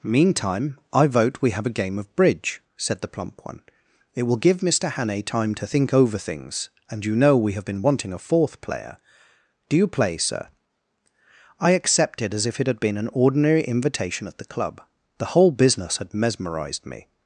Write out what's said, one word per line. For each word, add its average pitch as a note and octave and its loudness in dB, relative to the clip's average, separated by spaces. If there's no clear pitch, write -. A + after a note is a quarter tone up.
"Meantime B2+ 0
I C#3 6
vote B2 2
we B2+ 2
have G#2 -4
a A#2 -6
game G2 -4
of G#2 -12
bridge," - 0
said - -6
the G#2 -6
plump - -12
one. - -14
"It B2 -2
will A#2+ 2
give F3+ 2
Mister F3 0
Hannay G#2 -4
time A2 -2
to G#2 -6
think C#3 0
over B2 4
things, D2 -8
and G#2+ -8
you G#2+ -2
know C#3 4
we G#2+ 0
have G2 -8
been G2+ -6
wanting A#2 -2
a F2 -8
fourth - -2
player. - -10
Do D3 2
you G3 4
play, F#2+ -2
sir?" - -6
I E3+ 2
accepted C3 0
as G#2 -4
if A#2 -4
it B2+ 2
had B2 -2
been G#2 0
an A2 -4
ordinary D3 4
invitation A#2+ -2
at G#2+ -12
the - -14
club. F2+ -6
The - -8
whole F3+ 8
business A#2+ 2
had - -10
mesmerized F2+ -4
me. A#1 -14